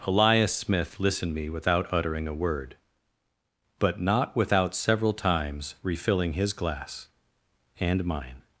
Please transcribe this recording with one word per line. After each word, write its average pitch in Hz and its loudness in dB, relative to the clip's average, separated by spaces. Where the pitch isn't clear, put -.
Elias 107 6
Smith - 0
listened 92 -2
me 78 -4
without 87 0
uttering 80 -2
a 76 -6
word, 76 -4
but 90 0
not 104 0
without 98 2
several 110 0
times 73 -2
refilling 87 0
his 101 -2
glass 76 -8
and 92 0
mine. 69 -6